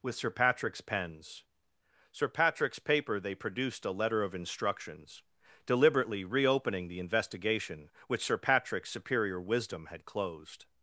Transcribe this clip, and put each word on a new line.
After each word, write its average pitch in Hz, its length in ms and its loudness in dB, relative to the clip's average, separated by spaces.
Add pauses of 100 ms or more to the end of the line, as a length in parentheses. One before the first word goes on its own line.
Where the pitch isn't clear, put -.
With 123 120 -2
Sir 117 160 -2
Patrick's 123 500 2
pens 82 600 -6 (680)
Sir - 160 0
Patrick's 156 520 0
paper 143 400 0
they 98 160 -4
produced 117 500 -4
a 98 60 0
letter 107 320 0
of 92 100 -4
instructions, 87 880 -6 (460)
deliberately 123 580 4
reopening 123 640 2
the 87 120 -6
investigation 92 920 -2 (160)
which 120 160 0
Sir 117 140 2
Patrick's 123 540 2
superior 104 500 -2
wisdom 95 460 -2
had 85 180 -14
closed. 85 640 -6 (160)